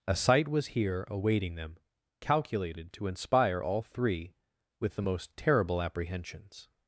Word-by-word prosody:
A 95 - +2
sight 130 - +6
was 150 -1 0
here 95 -5 -1
awaiting 100 -3 0
them, 80 0 -10 0.4
calculated 95 - -1
to 100 - -6
inspire 95 +1 +2
all 105 +4 -1
three 95 -8 -3 0.5
with - - -3
the - - -3
most 95 -2 -3
terrible 95 - +3
apprehensions. 85 +3 -8
95 Hz, 140 wpm, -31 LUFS, 90-115 Hz, 0.5 s, sight